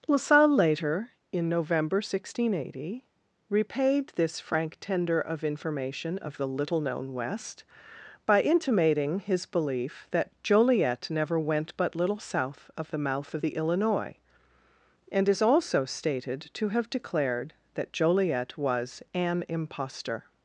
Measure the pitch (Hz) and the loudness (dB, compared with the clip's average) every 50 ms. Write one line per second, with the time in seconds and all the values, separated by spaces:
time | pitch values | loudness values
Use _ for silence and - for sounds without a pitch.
0 | - - 285 269 - - 302 294 302 302 285 240 175 160 156 151 170 147 151 196 | 2 2 0 0 4 6 8 8 8 8 6 6 4 4 2 2 0 -2 -2 -2
1 | 233 247 _ _ _ _ - 175 170 165 170 170 160 160 170 160 156 156 185 202 | -4 -8 _ _ _ _ -4 -2 0 2 0 0 0 2 0 0 2 2 0 -2
2 | 208 - - 185 - - - - 240 233 208 160 127 143 139 131 143 165 220 254 | -2 -2 -4 -6 -6 -6 -4 -2 0 0 0 -2 -4 -6 -8 -8 -8 -8 -8 -10
3 | _ _ _ _ _ _ _ _ _ _ 202 208 214 _ - 254 262 269 277 285 | _ _ _ _ _ _ _ _ _ _ 0 0 0 _ -2 0 2 2 2 2
4 | 277 - _ - 165 160 - - - - - 156 165 160 - _ - - 196 180 | -2 -2 _ 0 0 0 -2 -10 -6 -2 -2 -2 -2 -2 -8 _ -6 -4 -2 -2
5 | 175 170 165 160 - - 165 147 156 151 151 151 - 160 156 143 131 135 143 - | 0 0 0 0 0 -2 -6 -4 -2 -4 -4 -4 -4 -4 -4 -4 -4 -6 -6 -6
6 | - 165 180 190 - 156 - - 139 135 131 131 147 - 175 160 151 135 127 135 | -6 -6 -6 -6 -6 -10 -6 -4 -4 -4 -2 -4 -2 -2 -2 -2 -2 -2 -4 -4
7 | - - 131 123 117 123 180 226 - - - - - _ - - - - - - | -6 -6 -6 -4 -4 -4 -4 -6 -10 -14 -16 -18 -20 _ -20 -20 -20 -20 -20 -20
8 | - - - _ _ - 208 202 - 277 330 330 - 277 233 190 160 160 151 147 | -20 -20 -20 _ _ 4 4 4 6 4 2 2 2 2 2 4 4 4 4 2
9 | 143 143 165 202 - - 190 175 - _ - 175 156 143 131 123 120 156 - - | 0 0 -2 -4 0 -2 -2 -2 -2 _ -2 -2 0 0 -2 -2 -4 -6 -8 -14
10 | - _ - 170 - - _ _ - - 202 214 233 254 254 214 156 127 123 - | -10 _ 0 0 0 -2 _ _ 0 4 4 6 6 6 4 4 4 2 0 -2
11 | - - 160 156 156 147 170 165 156 147 156 151 156 - - - 180 - - 165 | -4 -4 -2 -2 0 0 0 -2 0 0 0 0 -2 -4 -4 -2 -2 -2 0 0
12 | 175 180 208 208 - - - 160 131 135 147 - - - _ - 160 - - 151 | 0 0 -2 -4 -6 -4 -2 -2 -2 -4 -6 -14 -20 -16 _ -10 -8 -6 -4 -4
13 | 147 139 135 139 143 - - 151 156 190 - 160 160 160 170 190 208 226 208 139 | -2 -2 -2 -4 -4 -6 -6 -4 -4 -2 -2 -2 -2 0 0 0 0 0 0 0
14 | 101 - - _ _ _ _ _ _ _ _ _ _ _ _ _ _ _ _ _ | -2 -6 -10 _ _ _ _ _ _ _ _ _ _ _ _ _ _ _ _ _
15 | _ - - 196 196 196 196 - 220 220 269 339 - - - 147 135 131 - - | _ -2 0 2 2 2 2 4 4 6 6 4 4 2 0 0 0 0 -8 -4
16 | - 160 139 127 - 131 131 143 - - _ - 214 202 190 233 226 _ - 247 | -2 -2 -2 -2 -4 -4 -6 -6 -8 -14 _ -4 -2 0 0 -2 -2 _ -6 -8
17 | - - - 160 143 127 123 120 135 156 - _ _ _ _ - 139 - - - | -6 -2 -2 0 0 0 0 -2 -4 -8 -12 _ _ _ _ -6 -6 -6 -2 2
18 | 160 165 175 196 196 175 139 123 123 - - - 143 135 123 120 123 127 - - | 2 4 4 4 2 2 0 -2 -2 -6 -6 -2 0 0 0 0 -2 -6 -10 -18
19 | - _ - 180 175 175 175 175 - - 165 165 156 147 - - 135 131 - - | -18 _ -4 -2 0 0 0 -2 -2 -2 -4 -4 -4 -6 -6 -8 -8 -8 -8 -10
20 | - - 113 110 - _ _ _ | -6 -6 -6 -6 -8 _ _ _